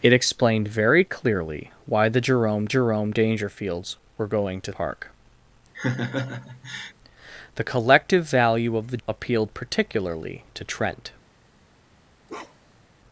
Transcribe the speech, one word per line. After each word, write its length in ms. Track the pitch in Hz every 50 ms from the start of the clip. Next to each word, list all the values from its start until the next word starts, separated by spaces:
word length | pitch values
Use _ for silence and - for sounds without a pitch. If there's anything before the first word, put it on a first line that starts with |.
| -
It 100 | 120 123
explained 540 | 127 - - - - 127 117 110 110 104
very 360 | 101 107 113 107 113 143 175 190
clearly 680 | _ - - - 123 107 92 82 80 76 76 - - - - -
why 240 | - 113 107 107 113
the 120 | 113 127
Jerome 460 | 120 135 131 123 113 107 107 104 107
Jerome 460 | 104 - 131 127 117 110 107 107 107
Dangerfields 840 | 107 117 110 110 113 107 104 101 - - 107 95 85 87 92 - - _ _ _ _
were 120 | - 113 101
going 320 | 110 107 101 95 92 95
to 100 | - 104
Park. 400 | 92 - 87 71 - _ - - - _ _ _ _ _ _ _ _ _ _ - _ - - 127 127 127 117 - 135 135 127 - 123 123 - - - - - - - - - - - _ - - _ - - - - - - - _
The 80 | - -
collective 680 | - - 127 110 123 135 151 - - 190 180 165 147
value 480 | - 127 120 117 113 113 117 120 113
of 140 | 113 107 120
the 60 | 127 113 _ -
appealed 460 | 107 _ - - 120 110 110 107 -
particularly 920 | - 123 - - - 214 - - 107 92 90 82 82 - - - 87 - - _
to 120 | - -
Trent. 460 | - - - 113 92 - - _ - - - _ _ _ _ _ _ _ _ _ _ _ _ _ _ _ _ _ _ _ _ _ _ - - - - _ _ _ _ _ _ _ _ _ _ _ _